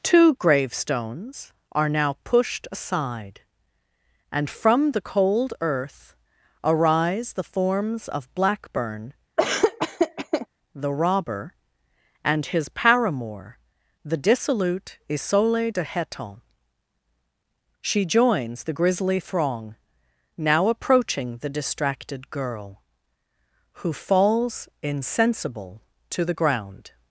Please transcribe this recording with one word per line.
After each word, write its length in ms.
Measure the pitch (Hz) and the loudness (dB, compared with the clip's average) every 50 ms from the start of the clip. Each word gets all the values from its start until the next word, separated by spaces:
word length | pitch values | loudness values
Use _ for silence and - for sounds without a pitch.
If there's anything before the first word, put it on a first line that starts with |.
| - | 2
Two 300 | - - 339 339 330 269 | 6 6 8 8 8 6
gravestones 1160 | _ 180 170 147 139 135 123 - - - - 143 120 113 113 117 156 208 254 - - - - _ _ _ _ - | _ 4 4 4 4 2 -2 -6 -8 -4 -2 -2 -2 -2 -6 -8 -10 -12 -14 -14 -16 -20 -20 _ _ _ _ -2
are 160 | 151 151 151 | -2 0 0
now 280 | 151 151 151 143 139 _ _ | 0 0 0 0 -2 _ _
pushed 440 | - - 240 247 - - - - - | 2 2 2 2 2 -6 -10 -10 -12
aside, 720 | - - - - 185 165 143 127 120 113 104 98 98 - _ _ _ _ _ _ _ _ _ _ _ _ _ _ _ _ _ _ | -14 -12 -6 -4 -2 -2 -2 -4 -6 -8 -10 -12 -16 -20 _ _ _ _ _ _ _ _ _ _ _ _ _ _ _ _ _ _
and 180 | - 147 147 135 | -4 -2 -2 -4
from 440 | - - - 220 233 269 302 302 262 | -6 2 4 4 4 6 2 0 0
the 80 | 214 | -4
cold 520 | _ - - 202 190 190 202 226 262 262 - _ | _ -2 0 2 2 2 2 0 -2 -4 -4 _
earth 560 | 170 160 143 127 131 143 - - - - _ _ _ _ _ _ _ _ _ _ - | -2 -2 -2 -2 -6 -8 -14 -20 -20 -20 _ _ _ _ _ _ _ _ _ _ 0
arise 680 | 156 160 156 165 160 156 165 165 175 185 220 240 - - | 0 2 4 4 4 4 2 2 0 -2 -4 -6 -6 -8
the 100 | - 170 | -8 -8
forms 640 | - - 190 185 185 190 196 208 214 226 226 - | -4 -2 -2 0 0 0 0 -2 -2 -4 -6 -8
of 260 | - - 143 127 _ _ | -6 -8 -8 -8 _ _
Blackburn, 800 | 185 190 190 208 - - - - 131 120 110 107 107 107 127 - _ _ _ _ - - - - - - 415 - - - - - - 330 - - - - _ - - - _ _ _ _ _ _ | 0 0 0 0 -2 -8 -6 -6 -4 -4 -4 -6 -8 -10 -14 -16 _ _ _ _ 0 0 0 2 2 2 0 2 -2 -4 -4 0 -2 -2 -2 -2 -12 -6 _ -4 -4 -4 _ _ _ _ _ _
the 180 | 143 135 143 | -4 -4 -2
robber, 640 | 143 143 165 175 190 196 180 - 107 98 104 180 _ _ _ _ _ _ _ _ _ _ _ _ _ _ - | 0 0 2 2 2 0 -2 -2 -6 -6 -6 -10 _ _ _ _ _ _ _ _ _ _ _ _ _ _ 0
and 220 | 143 151 151 147 | 0 0 0 0
his 200 | - - 170 147 | 0 -2 -2 -2
paramour, 920 | - _ - - 233 240 247 240 190 147 127 120 110 107 98 98 104 - _ _ _ _ _ _ _ _ _ _ | -2 _ 2 4 4 6 6 2 -2 -2 -4 -6 -8 -10 -12 -14 -16 -20 _ _ _ _ _ _ _ _ _ _
the 120 | 147 165 | -4 -4
dissolute 840 | 147 135 190 240 - - - 262 208 185 180 175 190 _ - - _ _ - | 0 2 2 2 2 2 -2 0 0 0 -2 -2 -4 _ -14 -20 _ _ -6
Isole 640 | 151 143 - - - 202 214 226 226 226 233 233 | -6 -4 -2 2 2 2 4 4 0 0 -2 -2
de 120 | 214 185 156 | -2 -4 -6
Heton. 560 | - - 180 160 _ - - 123 101 98 113 _ _ _ _ _ _ _ _ _ _ _ _ _ _ _ _ _ _ _ _ _ _ _ _ _ _ _ _ | -4 -4 -4 -4 _ -8 -10 -10 -12 -12 -16 _ _ _ _ _ _ _ _ _ _ _ _ _ _ _ _ _ _ _ _ _ _ _ _ _ _ _ _
She 260 | - - - 208 196 | -8 -2 0 0 0
joins 580 | 165 - 226 247 254 208 143 120 113 120 117 - | 2 4 4 4 4 4 2 -2 -4 -8 -8 -6
the 100 | - | -6
grisly 480 | 147 147 170 180 180 - 190 185 190 190 | -2 2 2 2 2 2 -2 -2 -2 -2
throng 560 | - - - 180 156 139 123 113 110 107 104 _ _ _ _ _ _ _ _ _ _ _ _ | -4 -4 -2 -2 0 0 -2 -6 -8 -12 -16 _ _ _ _ _ _ _ _ _ _ _ _
now 320 | - 156 156 151 160 185 214 | -4 2 2 4 4 4 2
approaching 720 | 233 _ - - 262 254 240 - - - 127 123 117 117 | 0 _ 2 4 4 4 4 0 -4 -4 -4 -6 -6 -6
the 100 | - 143 | -8 -6
distracted 840 | 139 147 143 - - - 151 139 135 _ - - 143 131 131 _ | -6 -6 -6 -6 -4 -2 -2 -2 -2 _ -10 -12 -12 -12 -12 _
girl, 520 | - 143 135 123 117 107 101 101 95 _ _ _ _ _ _ _ _ _ _ _ _ _ _ _ _ _ _ _ _ - - | -8 -6 -6 -4 -6 -8 -10 -12 -16 _ _ _ _ _ _ _ _ _ _ _ _ _ _ _ _ _ _ _ _ -6 -4
who 80 | 170 | -4
falls 760 | 151 - - - 196 185 196 208 226 233 240 240 - - - - _ _ | -4 -4 0 2 4 6 6 4 4 2 -2 -4 -6 -10 -16 -18 _ _
insensible 1000 | - 147 143 143 135 - - - 226 240 226 - - 143 117 113 98 90 92 107 _ _ _ _ _ _ | -6 -4 -4 -4 -4 -4 2 2 2 2 2 -2 -6 -6 -6 -6 -10 -10 -14 -18 _ _ _ _ _ _
to 140 | - - 175 | -4 -2 -2
the 120 | 160 170 | -2 0
ground." 580 | - 165 147 135 113 101 98 98 107 - - _ _ _ _ | 2 2 2 2 0 -4 -8 -14 -16 -20 -20 _ _ _ _